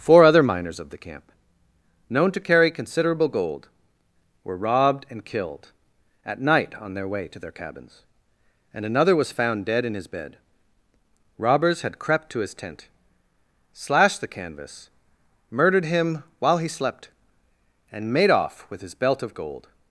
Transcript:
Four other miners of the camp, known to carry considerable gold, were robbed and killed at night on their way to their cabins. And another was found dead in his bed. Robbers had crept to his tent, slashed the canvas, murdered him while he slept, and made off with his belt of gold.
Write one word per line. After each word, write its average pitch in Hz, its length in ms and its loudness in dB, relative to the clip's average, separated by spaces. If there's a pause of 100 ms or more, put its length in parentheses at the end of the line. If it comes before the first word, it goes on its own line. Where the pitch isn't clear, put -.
Four 165 220 10
other 160 180 8
miners 90 380 -2
of 76 100 -16
the - 80 -18
camp, - 340 -20 (760)
known 156 220 0
to 190 80 -8
carry 165 320 4
considerable 160 560 -2
gold, 87 400 -4 (760)
were 92 140 -8
robbed 131 540 2
and 110 120 -14
killed 85 500 -8 (520)
at 107 160 -8
night 147 400 0
on 98 140 -12
their 98 120 -6
way 95 200 -6
to - 100 -20
their 85 140 -14
cabins. - 500 -16 (720)
And 107 100 -10
another 143 320 2
was 147 160 -2
found 117 320 -2
dead 113 220 -2
in 113 80 -6
his 92 140 -10
bed. 78 300 -12 (1000)
Robbers 147 460 0
had - 160 -8
crept 156 320 -2
to 123 80 -6
his 101 160 -6
tent, - 320 -16 (880)
slashed 180 480 2
the - 60 -10
canvas, 78 640 -14 (600)
murdered 175 340 2
him 165 380 -2 (160)
while 156 180 2
he 165 100 -4
slept, - 420 -8 (840)
and 110 200 -8
made 180 200 4
off 90 400 -2
with 98 100 -12
his 92 140 -16
belt 131 260 -2
of 113 140 -10
gold. 73 320 -12 (220)